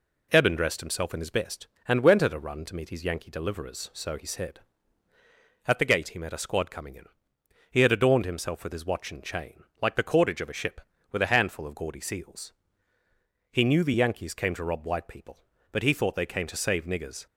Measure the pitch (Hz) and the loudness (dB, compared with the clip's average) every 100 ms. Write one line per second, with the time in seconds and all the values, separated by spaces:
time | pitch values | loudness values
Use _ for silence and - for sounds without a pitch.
0 | _ _ _ 160 120 82 82 - 80 - | _ _ _ 4 6 2 -2 -2 -8 -4
1 | 90 87 82 - - - - _ - 123 | -4 -4 -2 -4 -4 -10 -14 _ 0 6
2 | 139 202 127 78 73 73 80 87 78 85 | 6 6 4 -2 -8 -10 -8 -8 -8 -6
3 | 87 82 - 80 85 101 65 - - - | -4 -4 -6 -6 -6 -6 -10 -12 -14 -10
4 | - 76 - - 87 - _ _ _ _ | -8 -8 -8 -8 -8 -10 _ _ _ _
5 | _ _ _ _ _ _ - 123 135 95 | _ _ _ _ _ _ -2 0 4 2
6 | 76 90 80 80 - 101 90 - 73 64 | 2 -10 -10 -8 -2 0 0 -6 -12 -18
7 | - _ _ _ _ _ _ 127 127 113 | -20 _ _ _ _ _ _ 4 6 6
8 | 131 131 90 87 - 85 87 85 82 87 | 6 4 2 -6 -8 -8 -8 -8 -4 -4
9 | - 71 - 90 73 - _ _ 110 - | -4 -12 -8 -8 -8 -20 _ _ -2 -2
10 | - 160 170 - 85 - - - - _ | 2 4 4 0 -8 -6 -6 -8 -20 _
11 | _ 101 95 123 98 - 76 73 80 71 | _ -2 4 4 4 -2 -12 -6 -8 -6
12 | - 98 69 - - _ _ _ _ _ | -8 -8 -10 -16 -18 _ _ _ _ _
13 | _ _ _ _ _ - 120 151 160 117 | _ _ _ _ _ 2 4 4 2 2
14 | 120 107 85 - 98 87 85 82 80 85 | 2 0 -8 -4 -2 -2 -2 -4 -2 -4
15 | - - - - _ _ _ 110 123 147 | -4 -18 -18 -20 _ _ _ 0 0 2
16 | 101 90 87 95 82 - - 92 80 90 | 0 0 -2 -2 -4 -4 0 -2 -2 -6
17 | 71 - - | -6 -14 -18